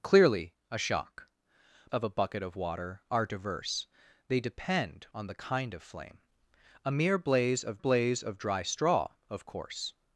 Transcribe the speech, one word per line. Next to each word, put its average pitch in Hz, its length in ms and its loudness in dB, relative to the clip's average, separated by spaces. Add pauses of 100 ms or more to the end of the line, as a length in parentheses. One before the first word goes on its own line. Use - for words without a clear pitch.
Clearly 120 520 6 (160)
a 113 80 -4
shock. - 500 -4 (560)
Of 117 180 -2
a 107 60 -2
bucket 98 340 -2
of 90 100 -8
water 90 560 -6
are 113 160 2
diverse. 95 640 -6 (400)
They 127 120 2
depend 120 720 -4
on 107 140 -8
the 92 80 -10
kind 131 400 -6
of 82 80 -12
flame. - 380 -16 (640)
A 135 80 0
mere 170 260 2
blaze 127 460 2
of 110 160 -8
blaze 123 480 2
of 104 160 -8
dry 98 240 -2
straw, 151 500 0 (160)
of 101 160 -8
course - 480 -10 (220)